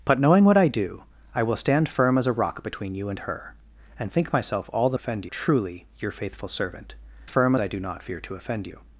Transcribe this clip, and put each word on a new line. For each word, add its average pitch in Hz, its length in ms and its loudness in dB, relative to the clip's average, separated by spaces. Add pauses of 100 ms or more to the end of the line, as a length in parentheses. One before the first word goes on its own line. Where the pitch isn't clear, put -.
But 131 140 4
knowing 170 260 8
what 202 120 8
I 190 100 6
do, 92 360 -2 (300)
I 120 100 0
will 113 120 0
stand 147 320 2
firm 127 300 4
as 127 100 2
a 127 40 2
rock 107 320 -2
between 95 320 -8
you 98 140 -6
and 95 100 -6
her; - 360 -10 (440)
and 107 120 -6
think 165 220 0
myself 107 400 -2
all 117 160 2
the 127 80 -2
offend 110 320 -6
truly 92 640 -2 (120)
your 104 120 -4
faithful - 380 -8
servant - 460 -6 (300)
firm 127 340 2
I 98 80 -2
do 98 120 -6
not 90 220 -8
fear 87 200 -10
to - 140 -12
offend 98 320 -8
you." - 140 -14 (200)